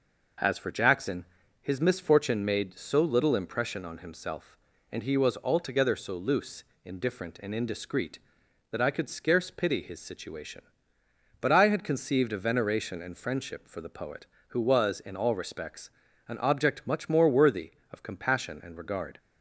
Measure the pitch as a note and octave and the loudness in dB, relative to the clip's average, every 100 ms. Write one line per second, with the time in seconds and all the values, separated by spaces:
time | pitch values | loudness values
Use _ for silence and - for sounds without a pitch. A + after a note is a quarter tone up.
0 | _ _ _ - G2 F#2+ F#2 E2 A#2+ C3+ | _ _ _ -2 -2 -2 -6 2 4 4
1 | - F2+ - _ _ _ - C3+ E3+ F3+ | 0 -6 -10 _ _ _ -4 2 2 0
2 | - D3+ - A2 G2+ G2+ G2 - - C#3+ | 4 4 6 0 2 0 0 -8 0 2
3 | E3 B2 D3+ A2+ F2 - A#2+ G2 F2 E2 | 4 2 4 2 0 -4 -4 -6 -8 -10
4 | F2 D#2+ F2+ D#2 - _ _ _ _ A2+ | -12 -8 -8 -8 -10 _ _ _ _ -6
5 | A2+ C3+ C3 - B2 E3 D3+ B2+ C3 G#2 | -2 2 2 0 0 0 0 2 2 0
6 | - F2+ G2+ C#3 - - _ _ F#2+ F#2 | -4 -4 0 0 -2 -18 _ _ -12 -4
7 | B2 - E2+ - G2+ A2 A#2 G#2 - - | -6 -4 -12 -10 -8 -4 -4 -6 -4 -4
8 | E2 - _ _ _ _ _ A2+ B2+ - | -4 -10 _ _ _ _ _ 0 0 0
9 | C#3+ - - F3+ F3 - F3 A2+ - E2+ | -6 -4 2 2 2 -4 -2 -2 -4 -14
10 | - F2 - D#2 D2 - _ _ _ _ | -12 -12 -10 -10 -12 -16 _ _ _ _
11 | _ _ _ _ C3 D#3+ G#3 G#3 - C3+ | _ _ _ _ 4 8 6 4 -2 -4
12 | - C3+ A#2+ G#2 A2 B2 G#2+ G#2+ - F2 | 2 2 2 0 0 2 2 0 -2 -8
13 | F2 F2 A#2+ C3+ - - _ - D#2 - | -10 -8 -4 -4 -4 -12 _ -12 -12 -10
14 | D#2 C#2+ - _ _ B2 A2+ B2+ G#2+ F#2+ | -10 -10 -16 _ _ -2 4 4 2 -2
15 | - F#2 A#2 G2 E2+ - D#2+ - - _ | -10 -4 -2 -2 -6 -8 -10 -12 -20 _
16 | _ _ - A#2 C3 C#3+ C#3+ - - D3 | _ _ -12 -4 -2 2 0 0 -6 -4
17 | - D#3 E3 B2+ D3+ F#2+ D#2 _ _ - | 2 4 6 8 6 4 -10 _ _ -14
18 | - F#2+ - C3 - D2+ E2+ E2 E2 G2 | -12 -6 -2 -2 -2 -12 -12 -12 -6 -6
19 | D2+ - _ _ | -6 -12 _ _